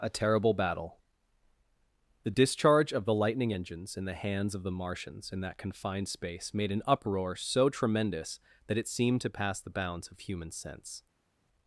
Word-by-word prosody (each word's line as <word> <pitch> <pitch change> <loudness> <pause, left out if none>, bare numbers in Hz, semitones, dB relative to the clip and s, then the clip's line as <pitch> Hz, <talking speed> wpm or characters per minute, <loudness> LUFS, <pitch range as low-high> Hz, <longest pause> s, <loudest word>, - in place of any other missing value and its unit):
A 110 - -1
Terrible 110 0 +4
Battle. - - -2 1.3
The 110 - -2
discharge 150 +6 +6
of - - 0
the 110 - +3
lightning 110 +3 +2
engines 90 -1 -6
in 95 - -5
the 95 - -4
hands 100 +2 -2
of 100 - -6
the 95 +1 -4
Martians 90 +3 -7
in 95 - -5
that 95 0 -7
confined 100 0 -5
space 85 -2 -6
made 105 -1 0
an 105 +2 -1
uproar 100 -9 +1
so 130 +6 +4
tremendous 110 -10 -1 0.3
that 105 - 0
it 115 - -1
seemed 125 0 +2
to - - -2
pass 100 -2 -2
the 90 - -13
bounds 90 -3 -4
of 90 - -23
human 85 -5 -8
sense. - - -10
100 Hz, 175 wpm, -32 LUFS, 95-110 Hz, 1.3 s, discharge